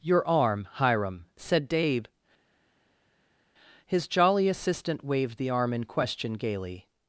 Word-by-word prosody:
Your 175 +2 +3
arm, 115 - +2
Hiram?" 105 -10 0
said 160 -6 0
Dave. 150 -8 +1 1.8
His 180 -5 -1
jolly 195 +2 +5
assistant 175 -5 -2
waved 135 -4 -2
the 130 -1 -3
arm 125 -1 0
in 120 0 -3
question 115 +1 -3
gaily. 95 -5 -6
130 Hz, 120 wpm, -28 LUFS, 110-165 Hz, 1.8 s, jolly